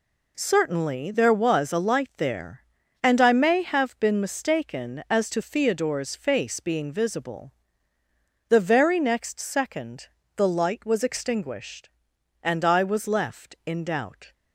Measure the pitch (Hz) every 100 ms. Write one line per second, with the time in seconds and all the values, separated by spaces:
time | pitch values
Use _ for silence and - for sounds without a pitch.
0 | _ _ _ - - 403 370 170 156 127
1 | 151 220 233 214 240 175 143 170 196 262
2 | 269 - 147 101 85 113 _ _ _ _
3 | 254 247 247 247 302 359 359 285 262 _
4 | 214 208 196 - - 320 - 139 120 131
5 | - 226 214 226 - 294 277 165 156 143
6 | 135 - - 269 131 - - 160 147 156
7 | 226 156 131 107 135 _ _ _ _ _
8 | _ _ _ _ _ 226 180 233 311 359
9 | 269 233 - - - 277 262 156 117 123
10 | - _ _ - 196 170 170 220 220 226
11 | 247 - - 226 143 104 - - _ _
12 | _ _ _ _ 165 165 170 175 190 208
13 | 208 208 135 - - - - 165 165 156
14 | 104 - - _ _